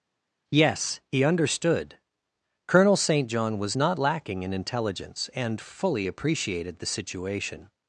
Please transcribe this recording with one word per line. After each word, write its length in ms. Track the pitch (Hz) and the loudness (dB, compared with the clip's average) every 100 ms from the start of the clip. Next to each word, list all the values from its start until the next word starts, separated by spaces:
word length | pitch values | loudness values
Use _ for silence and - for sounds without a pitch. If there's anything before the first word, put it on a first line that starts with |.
| _ _ _ _ _ | _ _ _ _ _
Yes, 500 | 147 151 - - - _ | 4 4 2 -6 -8 _
he 140 | 135 | 2
understood. 720 | 139 175 147 - 170 120 73 - _ _ _ _ _ _ - | 2 2 0 0 2 0 -2 -16 _ _ _ _ _ _ 4
Colonel 280 | 180 202 196 | 6 6 4
Saint 320 | - 151 120 | 4 2 2
John 300 | 117 110 107 | 0 0 -2
was 180 | 101 | -2
not 240 | 113 156 175 | 0 0 2
lacking 460 | 139 160 - 92 | 0 0 -4 -6
in 100 | 92 | -2
intelligence 800 | 95 92 123 110 87 80 - - - | -4 -2 -2 -2 -4 -10 -10 -8 -4
and 240 | 117 110 | -4 -4
fully 480 | - - 190 123 95 | -8 -4 0 0 -2
appreciated 720 | - 143 139 - 87 85 80 | -2 -2 -2 -2 -4 -6 -8
the 80 | - | -6
situation. 840 | - 95 95 92 101 - 78 87 _ | -6 -8 -8 -4 -4 -6 -10 -18 _